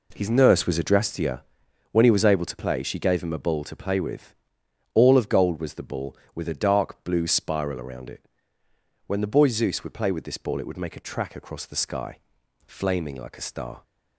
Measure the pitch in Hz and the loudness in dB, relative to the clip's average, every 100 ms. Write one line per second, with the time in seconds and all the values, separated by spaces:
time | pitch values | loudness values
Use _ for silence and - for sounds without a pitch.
0 | _ - 101 120 131 92 - 82 80 101 | _ -6 0 4 6 6 2 -2 2 2
1 | 104 - 73 64 _ _ _ _ _ 113 | 2 -4 -6 -6 _ _ _ _ _ 4
2 | 120 101 107 95 85 - 98 67 71 82 | 4 6 4 2 0 -6 -4 -4 -4 -2
3 | 95 90 85 80 85 78 73 - 95 95 | 0 0 -2 -4 -2 -4 -6 -10 -4 -2
4 | 76 53 - _ _ _ _ _ _ 110 | -2 -8 -14 _ _ _ _ _ _ 6
5 | 127 135 104 101 90 80 78 - 67 69 | 6 6 4 2 2 0 -6 -8 -8 -6
6 | 67 - _ - 80 71 101 101 90 - | -8 -10 _ -8 -6 -2 2 2 0 -8
7 | - 87 82 - - 78 73 65 62 64 | -4 -2 0 -4 -2 -4 -4 -6 -10 -12
8 | 62 58 _ _ _ _ _ _ _ _ | -12 -16 _ _ _ _ _ _ _ _
9 | - 101 104 135 147 110 110 - 80 - | -6 -2 2 4 4 4 -2 -2 -10 -4
10 | 107 85 73 - 76 71 - 78 87 - | -2 -2 -6 -8 -6 -6 -6 -8 -8 -10
11 | - - 101 - - 73 - - - 67 | -10 -6 -6 -8 -12 -14 -10 -8 -6 -6
12 | 52 - _ _ _ _ _ - 95 92 | -8 -14 _ _ _ _ _ -4 -2 0
13 | 76 67 58 - - - 60 57 _ _ | -4 -8 -12 -12 -12 -10 -10 -12 _ _
14 | _ | _